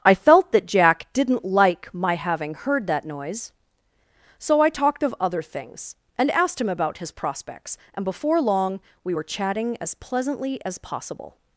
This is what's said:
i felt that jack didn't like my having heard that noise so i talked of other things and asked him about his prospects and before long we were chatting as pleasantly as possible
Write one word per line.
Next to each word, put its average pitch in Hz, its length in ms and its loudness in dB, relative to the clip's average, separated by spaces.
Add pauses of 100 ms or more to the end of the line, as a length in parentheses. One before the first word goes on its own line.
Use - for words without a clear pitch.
i 190 120 8
felt 339 360 6
that 190 140 2
jack 175 480 4
didn't 262 320 0
like 190 480 2
my 175 220 -2
having 160 400 -4
heard 262 320 -4
that 156 180 -2
noise 151 460 -10 (880)
so 302 200 2
i 302 100 4
talked 285 340 0
of 254 160 -2
other 175 240 -2
things - 520 -14 (220)
and 285 140 0
asked 349 280 0
him 226 100 0
about 165 280 -2
his 165 140 -10
prospects - 640 -10 (160)
and 202 100 -8
before 294 380 0
long 190 380 0 (240)
we 180 100 -4
were 156 140 -4
chatting 208 560 -4
as - 140 -8
pleasantly 262 720 -6
as 185 140 -8
possible - 600 -12 (180)